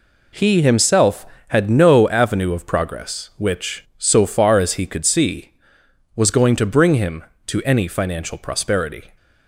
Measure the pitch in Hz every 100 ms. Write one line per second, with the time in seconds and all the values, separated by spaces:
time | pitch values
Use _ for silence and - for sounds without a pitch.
0 | _ _ _ - 208 190 139 113 - 190
1 | 107 - - - _ 113 101 120 170 135
2 | 110 113 120 98 92 85 - 87 82 57
3 | - - - _ 104 90 - - _ _
4 | - 117 98 - 107 107 90 - 92 82
5 | - - 123 85 - _ _ _ _ _
6 | _ - 110 131 123 117 104 131 170 139
7 | 95 80 - _ - 104 135 127 90 -
8 | 95 85 82 - - - - 101 80 -
9 | - _ _ _